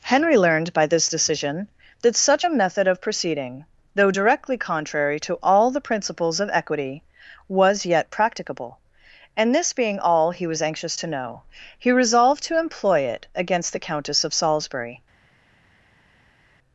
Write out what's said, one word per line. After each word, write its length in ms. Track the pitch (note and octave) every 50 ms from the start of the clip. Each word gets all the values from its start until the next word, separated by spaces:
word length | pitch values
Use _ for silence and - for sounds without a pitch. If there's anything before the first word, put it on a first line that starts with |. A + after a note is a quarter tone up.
| -
Henry 300 | - A#3+ C4+ D#4+ E4+ D4+
learned 380 | A3 F3+ E3+ D#3+ D#3 E3 F3 _
by 140 | D#3+ D#3
this 220 | D3+ E3+ D#3+ - -
decision, 580 | E3 D#3 - - D#3 - - C#3+ C#3+ E3+ G#3 _ _ _ _ - _ _
that 140 | - A#3 A3
such 280 | - - - C#4 D4+
a 100 | - F4
method 360 | D#4+ A#3+ G3 F3+ - G#3 F#3+
of 140 | F#3 F#3 F#3
proceeding, 640 | - A3 G#3 - - F3 D#3 C#3+ C3+ B2 B2+ C3+ D3+ _ _ _ _ _ _
though 160 | G3+ G3+ G3
directly 480 | F#3+ G3 G3 A3 C#4 D4+ - - G#3+ -
contrary 600 | - - E3+ D#3 D3+ - - D3+ D3 C#3+ D3 D3+
to 180 | - - F3 -
all 280 | - F3 F#3+ G3+ A3+ B3+
the 100 | B3+ C#4+
principles 580 | - - A#3 G#3 F#3 - F3 - F3 E3 E3 E3+
of 120 | G3+ G#3
equity, 500 | - E3+ - - D#3 D3 C#3 C3 C3+ D#3+ _ _ _ _ - - - - _ _
was 380 | F#3+ F#3+ F#3+ F#3+ G#3 G3+ -
yet 240 | F3+ E3+ D#3 - _
practicable; 680 | - - G#3+ A3+ - - - - C3+ - B2+ A#2 - _ _ _ _ _ _ - - - - _ _ G#3
and 160 | A3 A#3+ B3+
this 180 | D#4+ F4 -
being 260 | - - A#3+ G#3+ G3+ G3
all 340 | - E3+ E3+ D#3+ D#3 E3+
he 140 | F3 F3 F3+
was 140 | E3 D#3+ D3+
anxious 380 | D#3 D#3 D#3 - - D#3+ -
to 100 | - -
know, 380 | E3+ D3+ C3+ B2+ A#2 A#2 A#2+ _ - - - - - - _
he 140 | - B3
resolved 500 | B3 B3 B3+ A3 A#3 A#3+ A#3+ B3+ D4 D4
to 160 | - - E4 E4
employ 440 | E4 D#4 - - - G3 F3+ D3+
it 260 | C#3 B2 A2 - - - _
against 360 | - F3+ F3 F#3 F3 E3 -
the 140 | - - -
countess 380 | - D#3+ D3 C#3+ - D3 - -
of 100 | D#3 -
Salisbury. 680 | - F3 D#3+ D#3 D3+ D3+ - - C3 A#2+ A#2 B2 - _ _ _ _ _ _ _ _ _ _ _ _ _ _ _ _ _ _ _ _ _ _ _ _ _ _ _ _ _ _ _ _ _ _